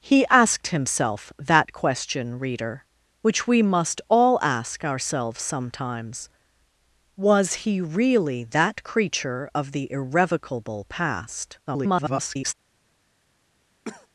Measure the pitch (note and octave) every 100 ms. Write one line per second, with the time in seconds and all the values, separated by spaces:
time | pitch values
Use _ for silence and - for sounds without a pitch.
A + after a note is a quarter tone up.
0 | - C#4 C4 B3+ A3+ - - E3 C3 -
1 | B2 G#2 - - C#3+ E3 - - D#3 B2+
2 | - C#3+ A#2+ B2 C3+ A#2+ A#2 A#2+ _ _
3 | _ _ A3+ - - A#3+ G#3 F3+ E3 -
4 | - A3+ B3 B3 D3 B2 A#2 - D#3 C3
5 | - D3 A#2 A#2+ - C#3+ B2 - B2+ A#2
6 | A2+ A#2 - _ _ _ _ _ _ _
7 | _ - G3+ G3+ F#3 - A3 G3 E3 E3+
8 | C4 A#3+ D#3 B2 A#2 D3 F3 - - A3+
9 | G3 - C3+ B2 C#3+ D3 C#3 C#3 C3+ C3+
10 | C3 D#3+ F3+ E3+ - B2 G#2+ G#2+ G2 -
11 | E3+ G2+ A#2 - - - - C#3 C3+ F3+
12 | C#3 C#3 - C#3 C3 - _ _ _ _
13 | _ _ _ _ _ _ _ _ - -
14 | _